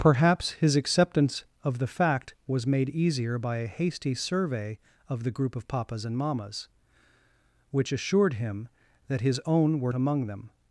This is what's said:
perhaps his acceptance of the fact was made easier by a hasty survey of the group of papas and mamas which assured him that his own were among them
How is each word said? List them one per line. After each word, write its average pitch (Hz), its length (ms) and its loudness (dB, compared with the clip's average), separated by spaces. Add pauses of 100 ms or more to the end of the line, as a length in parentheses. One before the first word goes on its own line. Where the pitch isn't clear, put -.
perhaps 160 520 4
his 151 220 2
acceptance 147 680 2 (180)
of 131 140 -2
the 131 80 -2
fact 151 480 -2 (140)
was 131 180 -2
made 135 220 2
easier 139 500 -2
by 117 200 -4
a 117 80 -4
hasty 147 480 -4
survey 123 640 -4 (320)
of 120 140 -4
the 120 60 0
group 127 260 -2
of 113 120 -8
papas 113 380 -6
and 117 100 -4
mamas 127 540 -4 (1000)
which 135 220 -2
assured 185 420 2
him 107 360 -6 (400)
that 131 100 -2
his 127 240 0
own 160 380 4
were 123 100 0
among 131 320 0
them 104 240 -10 (220)